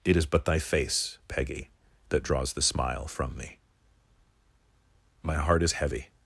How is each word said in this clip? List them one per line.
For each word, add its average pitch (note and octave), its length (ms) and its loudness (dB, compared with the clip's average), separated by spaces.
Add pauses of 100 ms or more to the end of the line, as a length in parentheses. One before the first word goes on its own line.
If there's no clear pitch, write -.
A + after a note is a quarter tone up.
It F2+ 140 6
is D#2 80 4
but D#2+ 200 2
thy E2 120 2
face, - 680 -2
Peggy, - 420 -6 (400)
that C#2+ 140 0
draws C2 300 -2
the - 100 -2
smile B1 440 -2
from B1+ 300 -6
me. - 220 -14 (1600)
My D#2+ 140 -2
heart D#2+ 260 4
is E2+ 120 2
heavy. - 380 -4 (140)